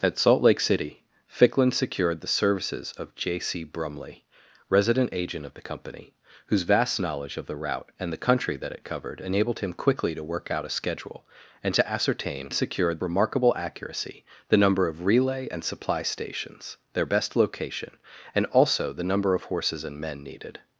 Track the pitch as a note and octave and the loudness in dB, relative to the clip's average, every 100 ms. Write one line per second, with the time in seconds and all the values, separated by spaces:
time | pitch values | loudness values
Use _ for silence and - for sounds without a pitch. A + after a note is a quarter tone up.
0 | F#2+ - A#2 C3+ B2 G#2+ - G2 D2 - | 0 2 4 6 4 4 2 0 -2 -10
1 | _ _ _ - A#2+ - B2+ B2 B2+ - | _ _ _ 4 4 6 2 2 -4 0
2 | F2 E2 - - G2+ G2 - B1+ - - | 0 0 -4 0 2 0 -4 -8 -10 -10
3 | E2+ - F#2 F2 - F2 D#2 E2 D#2 D2 | -12 -6 -4 -4 -4 -6 -8 -6 -6 -6
4 | C#2+ D2+ _ _ _ _ _ G2 G2+ A#2 | -12 -14 _ _ _ _ _ 4 6 2
5 | B2 F#2 F2 E2 C#2+ - - C#2+ - - | 2 0 -4 -6 -8 -12 -10 -10 -8 -14
6 | - _ _ - _ G2+ F2 G#2 A#2+ - | -18 _ _ -20 _ 0 4 4 4 -2
7 | F2 C#2+ C#2+ - D2 D2 D2+ C2+ - _ | -2 -4 -6 -8 -8 -6 -4 -6 -8 _
8 | F2+ E2 - B2+ - C#2 D2 - - D#2 | -6 -2 2 2 2 -4 -6 -10 -8 -8
9 | C2 - G2 F#2+ A2 A#2 F#2 - - C3+ | -8 -8 -2 0 0 -2 -4 0 0 2
10 | F#2 D2+ D#2 E2+ - D#2 D2+ - F2+ D#2+ | -2 -2 -6 -6 -4 -4 -4 -4 -4 -4
11 | - - _ - - _ G2 - - G#2+ | -8 -14 _ -20 -20 _ 0 0 0 0
12 | - A#2+ - C#2 C#2 - B2 - F2 E2 | -2 -2 -4 -6 -6 -4 -4 0 0 0
13 | F2 F2+ A2 B2+ B2 - F2 - - - | -2 2 2 6 4 4 -4 -8 -10 -8
14 | - - _ - _ G#2 G2+ F#2+ F2 D#2+ | -10 -12 _ -20 _ 6 8 6 2 2
15 | F2+ A#2 C3 C3+ C3 E2+ - - - D#2+ | 4 4 4 -2 -4 -6 -6 -6 -2 -2
16 | D#2+ - - - - - - - _ F2+ | -2 -6 -8 -8 -10 -12 -16 -16 _ -2
17 | D#2 G#2 - A#2+ G#2+ - C#2+ - - _ | 2 0 2 2 2 2 -6 -6 -10 _
18 | - - - G#2 G2+ B2+ D3 - D2 C#2 | -20 -20 -4 -2 4 4 4 2 -2 -2
19 | F2+ G2 F#2+ F#2 - F2 - D#2+ D#2 D2 | 0 2 2 0 0 -4 -2 -6 -8 -8
20 | D#2 C#2+ C#2 - D#2+ - _ | -8 -8 -12 -12 -12 -14 _